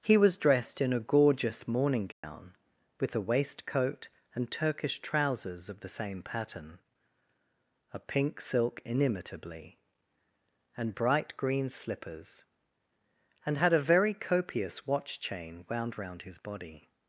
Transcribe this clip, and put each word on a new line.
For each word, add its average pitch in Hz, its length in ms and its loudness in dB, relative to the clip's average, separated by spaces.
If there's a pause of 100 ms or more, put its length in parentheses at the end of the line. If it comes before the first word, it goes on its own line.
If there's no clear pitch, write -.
He 214 140 8
was 202 200 8
dressed 131 440 4
in 127 120 4
a 123 60 2
gorgeous 131 680 4
morning 120 400 2
gown, 78 480 -14 (440)
with - 160 -2
a 113 60 2
waistcoat 131 880 -2 (240)
and 127 160 -2
Turkish - 500 -2
trousers 113 720 -2
of 101 120 -10
the 98 80 -10
same 98 340 -6
pattern, 90 560 -8 (1120)
a - 60 -6
pink 143 420 -2
silk 120 420 0
inimitably, 92 920 -4 (1000)
and 113 200 -4
bright - 420 0
green 135 320 0
slippers, - 760 -10 (1000)
and 151 140 -2
had 170 160 4
a 156 60 6
very 180 340 4
copious 180 760 -2
watch - 320 -2
chain 85 480 -10
wound 117 300 -4
round 90 240 -8
his 92 160 -14
body. 92 520 -12 (200)